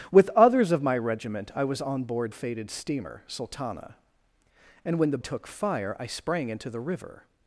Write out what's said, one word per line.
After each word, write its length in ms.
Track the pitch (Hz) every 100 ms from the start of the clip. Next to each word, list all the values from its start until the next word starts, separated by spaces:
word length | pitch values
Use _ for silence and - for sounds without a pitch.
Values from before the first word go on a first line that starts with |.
| -
With 180 | 190 185
others 360 | - 240 254 190
of 100 | 165
my 160 | 139 127
regiment 540 | 113 113 117 107 104
I 80 | -
was 180 | 139 131
on 220 | 135 135
board 280 | 123 120 117
fated 400 | - 123 113 104
steamer" 520 | - - 143 87 58 -
Sultana," 720 | - 117 - 123 90 - - _ _ _ _ _ _ - _
and 140 | 175 165
when 120 | 156
the 80 | 139
took 240 | - 123 -
fire 480 | - 208 143 98 -
I 80 | 120
sprang 420 | - - 170 123
into 200 | 110 135
the 100 | 113
river. 440 | 135 180 - - _ _